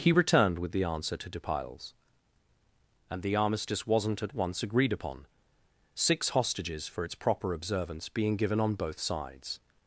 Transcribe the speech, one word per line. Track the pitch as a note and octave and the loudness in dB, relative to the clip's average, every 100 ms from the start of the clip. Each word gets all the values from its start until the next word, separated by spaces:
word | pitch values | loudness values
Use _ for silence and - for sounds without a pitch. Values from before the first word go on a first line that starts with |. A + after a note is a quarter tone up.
He | E3+ | 6
returned | E3 E3+ D3+ G2+ F2 | 4 6 6 6 2
with | F2 | -2
the | F#2+ | 0
answer | F2+ D#2+ - E2 | 0 -2 -4 -6
to | F#2 | -6
De | F2 | -8
Piles, | - D2 B1+ B1+ - _ _ _ _ _ _ _ _ _ _ _ _ | -4 -4 -4 -12 -18 _ _ _ _ _ _ _ _ _ _ _ _
and | F#2 | -4
the | G2 G#2 | 0 2
armistice | G#2+ G#2+ - G#2+ - | 2 0 -2 -4 2
wasn't | A2 G#2 G#2 | 2 2 -2
at | G#2 | -4
once | - F2+ F2+ | -2 -2 -2
agreed | G#2 A#2 C3+ | 0 2 2
upon, | G2 D2+ C2 C2+ _ _ _ _ _ _ | 0 -4 -8 -16 _ _ _ _ _ _
six | - - D#3+ - | -2 0 2 2
hostages | C3 A#2+ - E2+ D#2 - | 0 0 -4 -6 -6 -6
for | - | -6
its | E2+ - | -6 0
proper | A#2+ G#2 F#2 | 0 0 -2
observance | E2 F2 G2 E2 D#2+ - | -4 -2 -2 -2 -6 -6
being | - G#2+ G#2 | -2 0 2
given | G#2 G#2+ | 2 2
on | A2 G2+ | 2 0
both | D#2+ - | -4 -4
sides. | - D#2+ C2+ C2+ - - _ _ | -4 -4 -4 -12 -12 -14 _ _